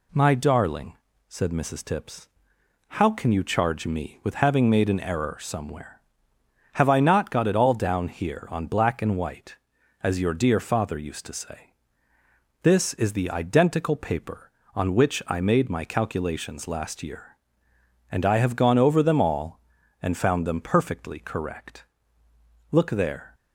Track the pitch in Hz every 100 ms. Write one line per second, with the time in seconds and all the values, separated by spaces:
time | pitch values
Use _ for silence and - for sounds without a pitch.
0 | _ 147 143 135 147 123 92 73 - -
1 | _ _ _ - 92 82 80 - - 78
2 | - - - _ _ _ _ _ _ -
3 | 220 220 123 98 92 - 87 78 - 80
4 | 71 - 107 - 143 139 117 107 104 95
5 | - 82 76 73 - 82 76 76 - -
6 | _ _ _ _ _ _ _ - 139 135
7 | 147 196 - 123 110 107 127 117 90 90
8 | 87 - 85 67 - 82 80 104 113 -
9 | 110 92 85 69 - - _ _ _ _
10 | 95 92 90 82 123 104 - 120 101 80
11 | 73 - - - - - - _ _ _
12 | _ _ _ _ _ _ 156 185 - -
13 | 107 104 90 82 85 147 175 165 - -
14 | - 82 - - - _ _ 101 95 95
15 | 143 - - 90 95 120 131 82 - -
16 | 110 98 90 80 - 76 85 80 78 -
17 | 78 - - _ _ _ _ _ _ _
18 | _ 98 95 110 123 120 123 123 135 156
19 | 156 151 87 73 78 - _ _ _ _
20 | 92 85 98 87 82 82 - 175 - -
21 | - 78 - 87 76 - - - _ _
22 | _ _ _ _ _ _ _ 151 170 107
23 | 82 71 - _ _